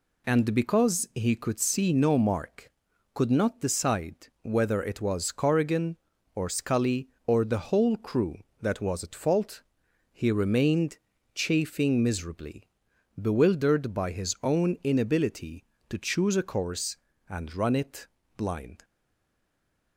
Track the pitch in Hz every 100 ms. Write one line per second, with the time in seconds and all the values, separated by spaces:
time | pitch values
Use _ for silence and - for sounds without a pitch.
0 | _ _ - 123 113 110 117 214 233 175
1 | - - 117 113 - - - - 190 139
2 | 147 143 104 92 - - - _ _ _
3 | _ - 120 131 226 - 135 - 143 104
4 | 80 - - _ - 113 110 104 101 -
5 | 104 90 - - 143 156 151 165 165 165
6 | _ _ _ - 90 - - 127 127 127
7 | 131 _ - 117 113 113 - 196 233 214
8 | - 131 92 - - _ 107 98 98 87
9 | - - 156 190 208 - _ _ _ _
10 | _ _ 120 104 98 117 147 160 160 -
11 | _ _ _ - - 160 156 - 143 127
12 | 117 101 85 80 76 - _ _ _ _
13 | _ - 104 107 170 170 143 151 131 98
14 | 90 87 92 - 131 160 175 - 139 131
15 | 113 160 131 - 80 82 _ _ _ 110
16 | - - 196 190 185 107 87 87 - -
17 | _ _ _ 90 82 85 113 131 139 -
18 | - _ _ - 101 82 64 - _ _
19 | _ _ _ _ _ _ _ _ _